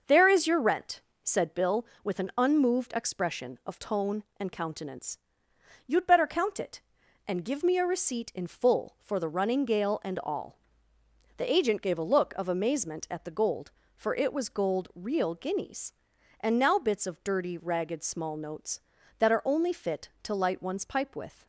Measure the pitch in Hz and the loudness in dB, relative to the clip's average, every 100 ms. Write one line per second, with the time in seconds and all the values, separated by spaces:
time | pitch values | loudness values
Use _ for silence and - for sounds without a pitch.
0 | - 294 370 381 311 339 214 156 - - | 6 8 8 6 4 2 2 0 -6 -16
1 | _ _ - 208 165 - 180 214 - - | _ _ -2 0 0 0 0 0 -4 -10
2 | 190 165 190 - 254 302 254 247 247 233 | -6 -4 -4 2 4 6 4 2 -2 -6
3 | - - 175 - - 123 - - - 208 | -6 -4 -4 -4 -10 -10 -12 -12 -4 -2
4 | 202 214 - _ 190 - 165 156 147 127 | -2 -4 -8 _ -8 -6 -8 -6 -10 -10
5 | - - _ _ _ _ _ - - 330 | -10 -12 _ _ _ _ _ -20 0 0
6 | 359 349 302 339 392 - - - _ _ | 6 6 6 0 -2 -4 -10 -12 _ _
7 | _ _ - 180 170 285 349 359 359 359 | _ _ -4 -4 -2 0 2 2 0 0
8 | - 240 - - 175 - 247 185 - _ | -2 -4 -6 -8 -8 2 4 4 -2 _
9 | - 196 165 165 208 262 247 208 202 208 | -4 -2 -2 0 0 0 2 2 2 -2
10 | 196 185 - 143 - _ _ _ _ _ | -4 -6 -4 -6 -8 _ _ _ _ _
11 | _ _ _ - - 330 262 208 196 165 | _ _ _ -8 0 2 2 0 0 -2
12 | 165 269 185 - 180 180 214 285 165 156 | 2 2 2 -4 -2 0 0 0 -4 -8
13 | - 175 - 160 214 127 - _ _ _ | -10 -10 -8 0 0 0 -8 _ _ _
14 | 214 - 277 285 226 - 196 185 180 - | -4 0 -2 -2 -6 -2 0 -2 -4 -12
15 | 196 311 175 170 285 381 - - - _ | -6 -2 -2 -4 -4 -4 -4 -10 -12 _
16 | _ _ _ _ 220 233 269 392 240 202 | _ _ _ _ 0 2 4 2 0 -2
17 | 185 165 - 190 180 170 160 170 160 160 | -4 -6 -4 -4 -4 -8 -4 -2 -2 -4
18 | - - 160 156 151 156 - - _ _ | -4 -4 -6 -6 -8 -10 -8 -10 _ _
19 | _ _ 220 226 - 311 349 - 175 151 | _ _ 2 2 0 0 0 -2 -6 -6
20 | - _ - 202 185 190 185 190 - 269 | -10 _ -6 -2 0 -2 -6 -6 -4 -4
21 | 277 147 - - | -4 -8 -12 -14